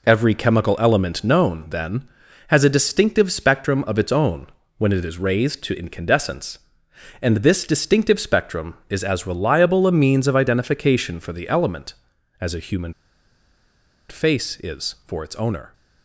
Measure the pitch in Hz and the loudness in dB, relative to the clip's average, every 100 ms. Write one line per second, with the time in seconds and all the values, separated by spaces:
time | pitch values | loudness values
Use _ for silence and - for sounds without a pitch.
0 | - 113 117 101 120 110 104 123 117 107 | 4 4 4 2 2 2 2 2 4 2
1 | 90 82 107 165 139 80 80 82 80 113 | 0 -4 0 2 2 -2 -8 -8 -6 -8
2 | - _ _ - - 147 143 139 - - | -10 _ _ -20 0 4 4 4 0 2
3 | 214 220 190 - 135 139 - 135 123 107 | 2 2 0 2 0 0 0 -2 0 -2
4 | - 139 139 78 - _ _ _ 104 95 | 0 2 0 -2 -12 _ _ _ 0 0
5 | 85 82 95 98 135 - - 90 85 - | -2 -4 -2 0 -2 -4 -8 -8 -8 -10
6 | 85 143 - 69 - - _ _ _ - | 0 0 0 -10 -12 -16 _ _ _ -20
7 | - - 127 107 127 185 - 156 - 214 | -20 -4 0 4 4 2 0 -2 2 0
8 | 214 202 - 90 - 82 80 - _ 98 | 2 0 2 -2 -2 -8 -8 -14 _ -4
9 | 92 95 95 87 107 151 175 190 190 170 | -2 -4 -4 -4 0 4 4 4 2 4
10 | 135 135 135 135 127 120 123 143 143 127 | 4 2 2 2 2 0 -2 0 2 0
11 | - 85 - 85 85 156 156 78 - - | -2 -10 -10 -12 -4 -2 -2 -6 -14 -20
12 | _ _ _ _ 107 85 - 95 85 - | _ _ _ _ -8 -6 -6 -8 -8 -12
13 | _ _ _ _ _ _ _ _ _ _ | _ _ _ _ _ _ _ _ _ _
14 | - - 160 135 - - 87 69 - - | -20 -2 0 0 -4 -8 -10 -8 -10 -10
15 | _ 82 78 - 113 85 58 _ _ _ | _ -10 -10 -6 -4 -4 -10 _ _ _